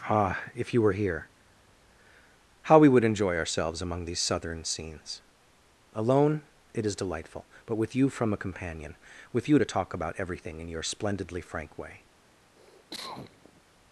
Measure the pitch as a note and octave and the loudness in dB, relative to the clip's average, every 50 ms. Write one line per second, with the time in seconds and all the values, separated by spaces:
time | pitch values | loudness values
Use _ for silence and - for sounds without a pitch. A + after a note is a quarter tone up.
0 | - - G#2+ G#2+ G2+ F#2 F2+ - - - - B2 A2+ - - A#2+ G#2+ G#2 F#2 G2+ | 0 2 2 2 2 2 -2 -6 -8 -12 -8 -8 -6 0 2 4 4 4 2 2
1 | G#2 F#2+ E2 D#2+ - - _ _ _ _ _ _ _ _ _ _ _ _ _ _ | -2 -2 -2 -6 -10 -14 _ _ _ _ _ _ _ _ _ _ _ _ _ _
2 | _ - - - _ _ _ _ _ _ _ _ _ - D#3 D#3 D3+ C#3+ B2+ B2 | _ -20 -20 -20 _ _ _ _ _ _ _ _ _ 8 10 10 10 10 8 8
3 | A2 A2+ G#2+ G2+ G#2 F#2 F2 E2+ D#2+ - - - E2 E2 D#2+ D#2+ F#2 F2 E2+ F2+ | 4 4 2 2 0 0 2 0 -2 -2 -2 -2 -2 -4 -4 -6 -6 -6 -6 -6
4 | F2 E2+ F2 - - - F#2+ E2+ F2 E2+ E2 E2 E2 - - - D#2 D#2+ D#2 D2 | -6 -6 -4 -4 -2 -2 -2 -2 -4 -6 -8 -8 -6 -8 -8 -8 -8 -12 -14 -16
5 | - - - - _ _ _ _ _ _ _ _ _ _ _ _ _ _ _ A2 | -14 -14 -14 -14 _ _ _ _ _ _ _ _ _ _ _ _ _ _ _ -2
6 | A2 A#2 C3 C#3 D3 D3+ D#3 D3+ - _ _ _ _ _ - A#2+ G#2+ G#2 F#2+ - | 2 4 4 6 4 4 2 -2 -6 _ _ _ _ _ -6 -2 -2 -2 -2 -2
7 | G2+ F#2 E2 D#2+ D#2 - - - - _ - - _ - A2+ G#2+ A2 - - B2+ | -6 -6 -6 -8 -10 -12 -16 -16 -16 _ -20 -20 _ -6 -2 -2 -2 -2 2 2
8 | C3+ C3+ - - A#2+ A2 G2+ - - G2 F2 - F#2+ E2+ D#2+ D#2+ D2+ D2+ D#2 _ | 2 2 2 0 0 0 0 -2 -4 -10 -10 -8 -10 -10 -10 -10 -12 -14 -16 _
9 | - - - - - - - B2 - - D3+ C#3 G#2+ - - G2+ F#2 - - F2+ | -20 -20 -20 -20 -18 -4 -4 -4 2 4 4 4 4 2 0 -4 -2 -2 -6 -6
10 | E2 E2 - - F#2+ F2 F2 E2 _ F2 D#2 D#2+ E2 E2+ E2 D#2+ D#2 - - _ | -6 -6 -6 -6 -6 -6 -8 -10 _ -12 -12 -10 -10 -8 -8 -6 -6 -8 -6 _
11 | G#2+ G#2 G2+ F#2+ F#2+ F2 F2 F2+ E2 - - E2+ D2+ - - - D#2 D#2 - - | -4 -4 -4 -4 -6 -8 -8 -10 -10 -8 -10 -10 -10 -10 -14 -14 -14 -14 -16 -20
12 | _ _ _ _ _ _ _ _ _ _ _ _ - - - - _ _ - - | _ _ _ _ _ _ _ _ _ _ _ _ -20 -20 -20 -20 _ _ -14 -12
13 | - - - - - - _ _ _ - _ _ _ _ _ _ _ _ | -12 -12 -12 -12 -14 -16 _ _ _ -20 _ _ _ _ _ _ _ _